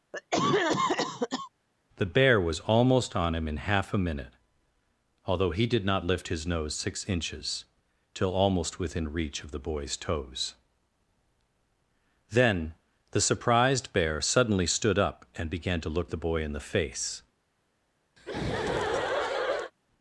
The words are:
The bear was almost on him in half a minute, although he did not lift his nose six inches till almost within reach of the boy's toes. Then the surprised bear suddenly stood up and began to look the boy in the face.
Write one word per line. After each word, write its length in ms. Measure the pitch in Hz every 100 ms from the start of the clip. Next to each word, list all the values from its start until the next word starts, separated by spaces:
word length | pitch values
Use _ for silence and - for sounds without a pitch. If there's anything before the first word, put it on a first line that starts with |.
| _ - _ - 1077 - 349 1047 1047 - 988 - - - 1077 _ _ _ _ -
The 80 |
bear 360 | 95 131 135 113
was 200 | 85 78
almost 540 | - 110 127 127 120
on 200 | 98 85
him 120 | 82 78
in 100 | 76
half 360 | 104 101 -
a 40 | 104
minute, 380 | 87 71 67 _ _ _ _ _ _ _ _ _
although 260 | - 87 92
he 160 | 85 120
did 180 | 117
not 200 | 98 98
lift 240 | 85 90 -
his 180 | 87 80
nose 260 | 85 76
six 320 | - 104 - -
inches 580 | 87 - - - - - _ _ _ _
till 200 | - 95
almost 440 | 92 98 92 80 -
within 360 | 85 87 78
reach 280 | 82 76 -
of 80 | 73
the 80 | 73
boy's 360 | 82 76 71
toes. 600 | - - 80 67 - - - _ _ _ _ _ _ _ _ _ _ _ _ _ _ _ _ _
Then 440 | 110 123 92 80 - _ _ _
the 100 | 107
surprised 720 | - 110 - 117 127 131 -
bear 280 | 101 80 76
suddenly 460 | - 127 117 98 85
stood 320 | - 110 95
up 260 | 87 - -
and 140 | - 80
began 320 | 87 95 87
to 80 | 80
look 220 | 78 -
the 80 | 80
boy 260 | 82 82
in 100 | 78
the 80 | 73
face. 640 | - 104 73 - - - _ _ _ _ _ _ _ _ _ _ - - - - - 453 415 539 - - - 539 508 587 - _ _ _